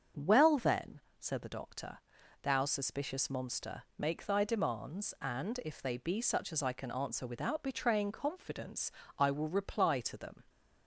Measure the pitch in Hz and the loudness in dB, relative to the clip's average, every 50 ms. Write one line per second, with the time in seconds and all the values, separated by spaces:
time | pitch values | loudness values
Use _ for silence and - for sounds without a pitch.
0 | _ _ - 147 143 165 208 247 302 320 311 254 - 147 117 - - - - 143 | _ _ -10 -4 4 6 8 10 10 8 6 6 4 4 2 2 -2 -8 -14 -18
1 | _ _ _ _ - - 135 120 - 110 - 107 - - - - - - - - | _ _ _ _ -4 -4 -4 -2 -2 -4 -6 -6 -6 -8 -10 -10 -10 -10 -10 -12
2 | _ _ _ - - - - _ - 143 139 131 139 147 - - 131 - - 143 | _ _ _ -20 -20 -20 -20 _ 0 2 2 2 2 0 -2 -2 -4 -4 -4 -4
3 | 139 - - 135 - - 131 131 127 123 - - - - 92 - - _ _ - | -4 -2 -2 -4 -4 -2 -2 -4 -2 -4 -6 -6 -6 -8 -8 -10 -12 _ _ -2
4 | - 160 170 - - - 202 208 208 208 226 214 175 131 117 110 110 123 151 190 | -2 -2 -2 -2 -2 0 2 2 2 2 2 0 2 0 0 -2 -6 -8 -6 -6
5 | 208 - - _ - 135 123 123 151 202 247 - - 156 - - - 135 123 123 | -6 -8 -8 _ -4 -2 -2 -2 -2 -2 -4 -4 -4 -6 -8 -4 -2 -2 -2 0
6 | _ 170 190 220 240 - - 170 - - 165 135 143 131 123 - - 123 - 131 | _ 0 0 0 0 0 0 0 -2 -2 -4 0 0 0 -2 -2 -6 -4 -2 -2
7 | 139 123 - - 135 117 120 - 139 196 302 311 - 269 - - - 247 220 214 | -2 -2 -2 -6 -4 -6 -4 -2 -2 -2 -2 -2 -4 -4 -6 0 2 2 2 4
8 | 208 202 - - - 294 370 - - - - - - 190 220 - - - - - | 2 0 -4 -2 -2 -2 -2 -4 -8 -8 -8 -6 -8 -8 -8 -6 -8 -8 -10 -12
9 | - - - - 143 143 139 147 156 156 170 202 196 - - - 196 170 143 127 | -20 -18 0 2 4 4 4 2 0 2 0 0 0 0 2 4 4 4 4 2
10 | - - - 104 - - - - - - _ _ _ _ _ _ _ | 0 -4 -6 -6 -8 -10 -10 -14 -20 -20 _ _ _ _ _ _ _